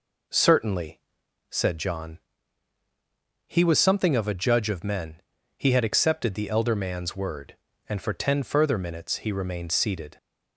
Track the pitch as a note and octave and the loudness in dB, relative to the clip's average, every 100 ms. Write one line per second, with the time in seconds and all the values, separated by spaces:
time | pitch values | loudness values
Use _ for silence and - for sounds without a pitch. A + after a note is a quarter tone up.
0 | _ _ _ - - D#3+ A2 F#2 D#2+ - | _ _ _ 2 4 4 4 -2 -4 -10
1 | _ _ _ _ _ - G#2 D#2+ F#2+ E2 | _ _ _ _ _ -2 0 0 -4 -4
2 | D#2+ D#2+ _ _ _ _ _ _ _ _ | -8 -12 _ _ _ _ _ _ _ _
3 | _ _ _ _ _ - F3 D3+ - G3 | _ _ _ _ _ 2 4 4 2 2
4 | F3+ B2+ G#2 F#2+ B2 A#2+ G#2+ F#2 G2+ G2 | 2 2 0 -2 2 2 2 -4 -2 -4
5 | D#2+ D#2+ _ _ _ _ C3 B2 A2+ - | -6 -12 _ _ _ _ 2 2 2 2
6 | D#3+ D#3 A2 G2 G#2 A2 A#2 G#2+ F#2+ F2+ | 0 2 -2 -2 0 0 2 0 -2 -2
7 | F2 F#2+ F#2+ D2 C#2+ - _ _ - G2+ | -4 -4 -4 -4 -12 -20 _ _ -6 -4
8 | - G2+ - C#3+ C3 D3 D3+ G#2+ F2 E2 | -4 -2 -2 -2 0 0 2 0 -2 -6
9 | - - A2 G2 F#2 F2 E2+ - A2 F2+ | -8 -6 -2 -2 -4 -4 -4 -2 -2 -4
10 | D2+ - _ _ _ | -8 -14 _ _ _